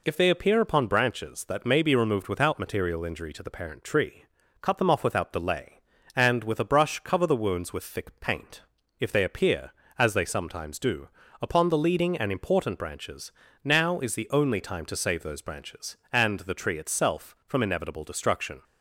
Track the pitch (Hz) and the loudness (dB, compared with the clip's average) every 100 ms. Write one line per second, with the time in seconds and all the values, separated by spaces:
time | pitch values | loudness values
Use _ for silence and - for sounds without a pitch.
0 | - 151 180 175 196 220 220 151 110 101 | -2 2 2 4 4 2 4 2 4 4
1 | 127 - 73 60 - 98 120 143 156 127 | 4 0 -12 -12 -8 -4 2 2 4 4
2 | 110 101 - 101 147 - 92 104 90 82 | 4 0 -2 0 0 0 -4 -2 -2 -2
3 | 85 82 80 - - - 85 76 - 151 | -6 -6 -10 -10 -12 -10 -10 -10 -2 0
4 | 98 - _ _ _ _ - 196 185 151 | 0 -6 _ _ _ _ -4 2 4 4
5 | 123 104 85 90 87 78 62 _ _ _ | 4 0 -2 -4 -2 -4 -6 _ _ _
6 | _ - 123 120 110 110 110 143 151 - | _ 2 4 4 -2 -2 2 4 4 -2
7 | - 185 170 127 104 90 87 90 - - | -2 0 2 2 2 0 -4 -8 -8 -10
8 | - _ - 95 - - _ _ _ _ | -10 _ -4 -4 -6 -20 _ _ _ _
9 | 117 107 90 - 185 82 65 _ _ - | 0 2 0 2 2 2 -4 _ _ 0
10 | 117 101 85 104 82 90 78 - 131 78 | 2 2 0 -2 -4 -8 -10 -4 -2 -2
11 | 71 _ - - - 170 175 160 165 175 | -10 _ -20 -10 0 2 4 2 2 2
12 | 175 170 104 95 - 190 131 87 80 73 | 0 -2 -2 -4 0 0 0 -6 -8 -8
13 | - 69 - _ - _ 135 156 165 180 | -14 -14 -16 _ -20 _ 0 2 2 -2
14 | 123 - 110 143 143 104 - 90 78 - | -4 -4 0 0 2 0 -4 -8 -6 -4
15 | 101 82 80 76 - 73 - - - - | -2 -2 -4 -8 -10 -12 -14 -14 -14 -14
16 | _ 127 110 98 90 90 - 78 - - | _ 0 2 0 -6 -4 -2 -4 -4 0
17 | 135 78 - _ _ 139 107 87 - 78 | 0 0 -10 _ _ -2 0 -2 -4 -8
18 | 76 - 117 90 - 67 _ _ | -10 -2 0 0 -4 -12 _ _